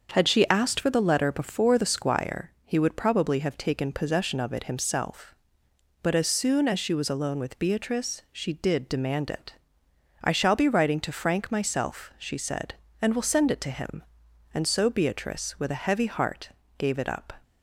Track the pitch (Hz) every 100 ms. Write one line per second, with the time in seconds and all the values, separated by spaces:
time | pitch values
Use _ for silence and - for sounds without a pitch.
0 | - - 269 226 202 196 247 - 277 247
1 | 185 147 143 139 143 - 226 247 202 -
2 | 139 120 - - - _ _ 160 160 -
3 | 220 226 151 139 147 - - 147 139 -
4 | 151 160 - 131 120 123 - 127 - 139
5 | - - - _ _ _ _ _ _ _
6 | 170 165 160 - 254 277 285 185 - 156
7 | 147 139 147 143 127 - 170 208 - 240
8 | 247 - _ - - 151 190 156 131 131
9 | 131 143 143 - - - _ _ _ _
10 | _ _ - 165 190 214 294 208 151 151
11 | - - 175 180 - 214 202 139 120 -
12 | - - - 139 - - - - _ _
13 | 220 233 - 302 285 - 139 131 - 156
14 | - _ - _ _ 151 156 - 220 226
15 | 147 - - - - - 143 139 - 202
16 | 226 - 127 - - _ _ _ 139 135
17 | - - - - _ _